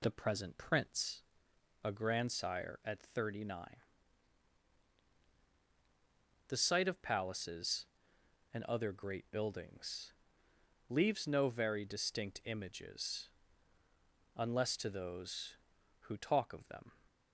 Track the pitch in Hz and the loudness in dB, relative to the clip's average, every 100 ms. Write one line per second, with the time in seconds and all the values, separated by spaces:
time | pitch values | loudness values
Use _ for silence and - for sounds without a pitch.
0 | 110 - 131 98 92 - - 156 - - | 0 2 0 0 -4 -8 2 2 4 -2
1 | - - _ _ _ _ _ _ 110 101 | -2 -6 _ _ _ _ _ _ -2 2
2 | 110 117 120 - 92 90 85 - 107 104 | 2 4 2 0 0 0 -2 -4 -4 -6
3 | - - 107 101 104 90 - - - _ | -4 -2 0 -2 -4 -4 -8 -16 -20 _
4 | _ _ _ _ _ _ _ _ _ _ | _ _ _ _ _ _ _ _ _ _
5 | _ _ _ _ _ _ _ _ _ _ | _ _ _ _ _ _ _ _ _ _
6 | _ _ _ _ - 127 - 180 185 175 | _ _ _ _ -6 2 4 6 4 0
7 | - 107 92 92 - 85 82 - - _ | 2 2 2 -2 -4 -4 -2 -2 -4 _
8 | _ _ _ _ _ 117 - 117 107 95 | _ _ _ _ _ -6 0 0 0 -2
9 | 98 95 - 107 107 95 85 - - - | -4 -4 -4 -2 0 -2 -10 -10 -10 -8
10 | - _ _ _ _ _ _ _ _ 127 | -12 _ _ _ _ _ _ _ _ 4
11 | 208 202 - 143 135 117 110 104 101 104 | 4 4 2 4 4 4 2 2 -2 -4
12 | - - 101 - 117 110 95 - 50 - | -2 -2 -4 -6 -6 -4 -6 -8 -12 -6
13 | - - - _ _ _ _ _ _ _ | -6 -6 -10 _ _ _ _ _ _ _
14 | _ _ _ - 117 120 123 - 110 95 | _ _ _ -2 2 2 2 0 -2 -2
15 | 90 90 87 - - - _ _ _ _ | -4 -4 -6 -8 -8 -12 _ _ _ _
16 | - 104 - 147 - - - - - - | -8 -8 2 2 2 -10 -12 -12 -14 -20
17 | - _ _ | -20 _ _